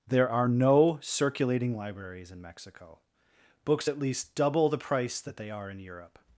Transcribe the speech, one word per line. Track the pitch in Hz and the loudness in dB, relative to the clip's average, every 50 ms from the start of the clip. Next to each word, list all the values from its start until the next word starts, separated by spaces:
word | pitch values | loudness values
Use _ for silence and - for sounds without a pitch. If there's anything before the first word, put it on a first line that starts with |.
| _ | _
There | - 127 127 127 120 | 2 2 2 2 4
are | 117 120 123 | 2 2 2
no | 123 120 123 127 135 139 143 156 170 160 143 | 2 4 4 6 6 8 8 6 4 2 -2
circulating | - - - - 143 139 139 - 139 123 127 123 123 123 117 | -8 -8 -2 0 0 0 0 0 0 0 0 0 0 -2 -4
libraries | 107 104 104 98 101 98 92 92 92 90 87 | -4 -8 -10 -10 -12 -14 -14 -14 -14 -14 -16
in | 92 90 | -16 -16
Mexico. | 87 85 85 - - 98 90 - 90 82 82 _ _ _ _ _ _ _ _ _ _ _ _ _ _ | -16 -16 -18 -18 -20 -20 _ -20 -20 -20 -20 _ _ _ _ _ _ _ _ _ _ _ _ _ _
Books | 147 151 147 - | 0 0 2 2
at | 151 139 147 | -4 -2 -2
least | 143 135 123 - - - _ | -2 -2 -2 -4 -8 -8 _
double | - 143 143 139 165 156 147 | 0 0 2 4 4 4 4
the | 147 | 2
price | 131 - - 143 131 123 120 - - | -2 -2 -2 -2 0 0 -2 -6 -8
that | - 139 123 | -12 -12 -12
they | - 107 107 | -12 -12 -10
are | 107 104 101 98 | -10 -10 -10 -10
in | 98 98 | -12 -14
Europe. | 95 92 90 87 87 85 _ - _ _ _ | -14 -14 -14 -16 -16 -18 _ -20 _ _ _